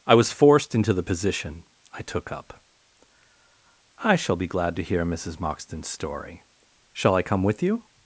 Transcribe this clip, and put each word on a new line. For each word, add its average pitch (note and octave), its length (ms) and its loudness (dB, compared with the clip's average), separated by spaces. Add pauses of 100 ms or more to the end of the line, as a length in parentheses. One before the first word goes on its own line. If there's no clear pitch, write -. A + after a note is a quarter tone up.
I B2 80 8
was A#2 160 4
forced C#3+ 420 6
into A2 200 2
the F#2 100 0
position F2 600 -4 (300)
I - 80 -16
took - 300 -8
up." - 320 -14 (1400)
"I - 160 2
shall A2+ 200 -2
be F2 120 -4
glad F2 300 -2
to F#2 60 -4
hear E2+ 220 0
Missus E2+ 320 -6
Moxton's D#2 520 -8
story. D2 540 -10 (480)
Shall - 220 2
I F#2 80 2
come F#2+ 220 -2
with G#2 180 0
you?" G#3+ 240 -2 (200)